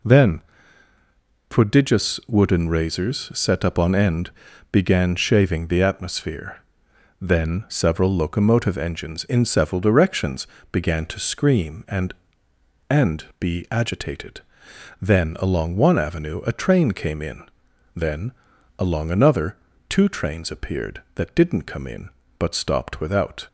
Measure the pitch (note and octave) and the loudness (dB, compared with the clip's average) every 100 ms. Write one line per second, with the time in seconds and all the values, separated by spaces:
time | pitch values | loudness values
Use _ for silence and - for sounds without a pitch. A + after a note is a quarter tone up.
0 | G#2+ C3+ A#2+ E2 _ _ _ _ _ _ | 6 6 6 2 _ _ _ _ _ _
1 | _ _ _ _ _ - G#2+ C#3 C3+ G#2+ | _ _ _ _ _ 2 4 4 4 0
2 | - - - G#2+ G2 F2+ E2 E2 E2 - | 0 -8 0 2 4 4 2 0 -2 -2
3 | F#2+ - - - - F#2 F#2 F2+ F2 F#2+ | -4 -6 -10 -6 -2 0 0 2 2 2
4 | G2+ E2 F2 - - - _ G#2 F2+ F#2 | 2 0 -6 -12 -20 -20 _ 0 4 2
5 | F2+ F2+ - G#2+ F#2+ E2 E2 F2 F#2+ - | 2 -2 2 2 2 -2 -2 2 2 0
6 | F2+ - - D#2+ - - _ _ _ _ | -10 -8 -8 -10 -14 -18 _ _ _ _
7 | _ _ F2+ E2+ D#2+ F2+ - - E2+ E2 | _ _ 0 0 0 -4 -6 -2 0 2
8 | F#2+ F#2 D#2 - G#2 A#2 G#2+ F2 E2+ E2 | 0 2 -2 2 4 4 2 -2 -6 -6
9 | D#2 D#2+ - A#2+ A#2 - D#2 F#2 G#2+ A#2+ | -10 -12 -2 0 2 2 0 0 2 4
10 | F#3+ - D#2 C2 - - - F#2+ F2 D#2+ | 2 0 -6 -6 -14 -20 -6 -2 -2 -2
11 | E2 - - - C#3+ B2 D#2 D#2+ - G2 | -6 -8 -10 -2 2 2 0 -10 -8 -4
12 | F#2 - _ _ _ _ _ _ _ D3 | -4 -8 _ _ _ _ _ _ _ 2
13 | A2 D#2 - _ F2+ E2+ - A2+ A#2 F2 | 2 -2 -10 _ -4 -4 -4 -4 -2 -4
14 | - C#2+ - - _ _ - - - - | -8 -10 -12 -18 _ _ -20 -20 -20 -10
15 | F#2+ G2 E2+ - F#2+ F2+ E2 F#2 D#3 C#3+ | 2 2 2 -2 0 0 0 2 2 2
16 | D2+ E2 D2+ E2 A#2 - - F#3 C#3+ F#2+ | -2 -6 -8 -6 -6 -4 2 2 2 0
17 | D#2 D#2 D2+ B1 - _ _ _ _ - | -6 -6 -8 -10 -18 _ _ _ _ -6
18 | D#2+ D2+ A2+ - _ _ _ - F#2 D#2 | -4 -4 -8 -10 _ _ _ -4 -2 -2
19 | D#2+ F#2 D3 A#2 D#2+ - _ _ _ - | 0 4 4 4 -4 -8 _ _ _ 2
20 | G3 - D#2+ D#2+ E2 - - D2 G#1 - | 2 0 -6 -6 -10 -10 -6 -6 -6 -10
21 | _ - F2 - F3 F#2+ - - C2 A1 | _ -8 -2 2 2 2 -6 -10 -10 -12
22 | - _ _ _ E2+ - - C2+ - - | -14 _ _ _ -4 -2 -2 -2 -2 -8
23 | D#2 G2+ E2+ - - | -2 -2 -2 -8 -18